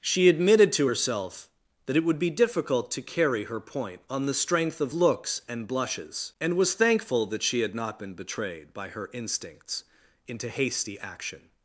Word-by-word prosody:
She 185 0 +5
admitted 195 +4 +7
to 145 -3 +4
herself 105 -7 -1 0.4
that 135 - -2
it 160 - +5
would 165 -2 +1
be 175 +1 +1
difficult 165 - +1
to 135 - -3
carry 130 -7 0
her 110 0 -7
point 105 -11 -8
on 135 +1 -3
the 140 - -1
strength 165 +1 +1
of 145 0 -2
looks 170 +2 +2
and 120 -2 -7
blushes, 130 +1 -4
and 165 +2 0
was 185 -1 +4
thankful 220 - +3
that 110 +1 -6
she 120 - +2
had - - -1
not 110 -2 -5
been 95 -2 -11
betrayed 80 -3 -8
by - - -9
her - - -9
instincts 115 -6 -5 0.4
into 120 -1 -7
hasty 115 -5 -2
action. - - -10
135 Hz, 180 wpm, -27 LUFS, 115-170 Hz, 0.4 s, admitted